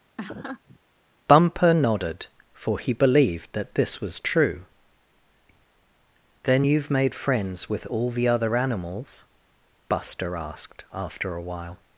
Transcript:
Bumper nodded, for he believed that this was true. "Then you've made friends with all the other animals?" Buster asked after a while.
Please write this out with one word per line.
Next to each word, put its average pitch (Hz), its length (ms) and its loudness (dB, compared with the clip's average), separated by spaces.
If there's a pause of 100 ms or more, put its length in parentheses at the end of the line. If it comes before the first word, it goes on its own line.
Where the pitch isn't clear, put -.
(1300)
Bumper 165 460 6
nodded, 107 540 0 (260)
for 107 240 -2
he - 160 -2
believed 127 600 2
that 107 200 -6
this - 260 0
was 90 200 -8
true. 92 460 0 (1800)
"Then 135 240 2
you've 147 240 0
made 135 260 2
friends 98 540 -4
with 104 160 -4
all 120 260 -2
the 120 160 0
other 113 300 2
animals?" 110 680 -6 (640)
Buster 87 480 -4
asked - 560 -12
after 92 420 -8
a 85 100 -8
while. 87 360 -10 (180)